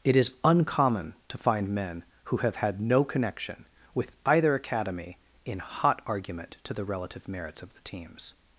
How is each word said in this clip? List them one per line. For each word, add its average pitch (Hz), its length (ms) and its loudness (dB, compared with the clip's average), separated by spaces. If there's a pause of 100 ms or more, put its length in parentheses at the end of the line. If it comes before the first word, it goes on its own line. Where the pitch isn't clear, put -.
It 131 120 4
is 131 280 4
uncommon 139 680 4 (140)
to - 100 -12
find 107 320 0
men 92 340 -2 (220)
who 123 120 0
have 117 180 0
had 101 260 -2
no 123 220 4
connection - 640 -4 (280)
with - 180 -2 (140)
either 156 300 4
academy 95 640 -4 (260)
in 98 140 -6
hot - 460 -2
argument 95 580 -6
to - 80 -10
the 107 140 -4
relative 92 420 -6
merits 87 340 -8
of - 120 -16
the - 80 -20
teams. - 520 -12 (240)